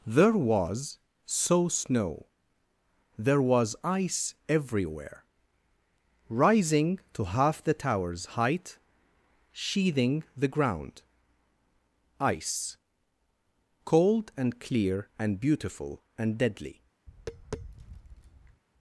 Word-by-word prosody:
There 165 - +6
was 110 - 0 0.3
so 175 0 +3
snow. 115 - -1 0.9
There 140 +6 +3
was 120 -3 +3
ice 180 0 -1 0.2
everywhere, 100 - -3 1.0
rising 160 - +4
to 115 - -4
half 135 - +1
the 155 - +1
tower's 90 - -3
height, 145 +10 -1 0.7
sheathing 155 -7 0
the 140 +2 +1
ground. 130 - -3 1.2
Ice. - - -2 1.1
Cold 210 +7 +4
and 125 -2 -3
clear 100 -7 -1
and 105 -3 -2
beautiful 105 - -3 0.2
and 110 -1 -2
deadly. 120 -3 -3
130 Hz, 80 wpm, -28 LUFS, 105-155 Hz, 1.2 s, There